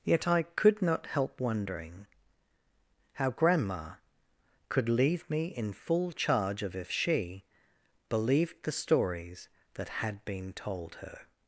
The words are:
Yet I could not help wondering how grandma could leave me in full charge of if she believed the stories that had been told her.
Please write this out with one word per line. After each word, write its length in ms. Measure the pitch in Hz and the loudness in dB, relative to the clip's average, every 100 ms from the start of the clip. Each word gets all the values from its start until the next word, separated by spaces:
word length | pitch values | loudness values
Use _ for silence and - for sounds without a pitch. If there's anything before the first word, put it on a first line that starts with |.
Yet 240 | - 165 175 | 2 2 4
I 160 | 175 | 0
could 380 | 165 - 208 208 | 0 4 4 6
not 260 | 170 160 - | 0 0 -2
help 340 | 147 135 - | -2 -2 -2
wondering 640 | 123 110 98 85 82 87 101 _ _ _ _ _ _ _ _ _ _ | -2 0 -2 -6 -8 -14 -18 _ _ _ _ _ _ _ _ _ _
how 160 | - 135 | 0 0
grandma 640 | 117 165 175 101 90 80 - _ _ _ _ _ _ _ | 4 4 4 2 -2 -6 -14 _ _ _ _ _ _ _
could 180 | - 113 | 0 2
leave 420 | 117 139 170 - | 4 2 0 -2
me 180 | 156 165 | -4 -4
in 260 | 127 107 | -4 -4
full 380 | 95 - 170 180 | -6 -2 0 0
charge 500 | - - 120 98 101 | -2 2 2 2 -2
of 120 | 101 | -4
if 160 | 92 87 | -6 -6
she 540 | - - 147 87 95 _ _ _ _ _ _ _ | -4 0 0 -2 -10 _ _ _ _ _ _ _
believed 540 | 113 113 139 165 - | 0 4 2 2 -2
the 80 | - | -6
stories 760 | - - 147 95 85 85 90 - _ _ | -6 2 4 4 -2 -8 -14 -18 _ _
that 160 | - 92 | -8 -6
had 360 | - 110 101 | -4 -4 -4
been 280 | - 95 95 | -8 -6 -8
told 420 | - - 92 82 - | -8 -6 -6 -8 -10
her. 220 | - - - _ | -14 -14 -20 _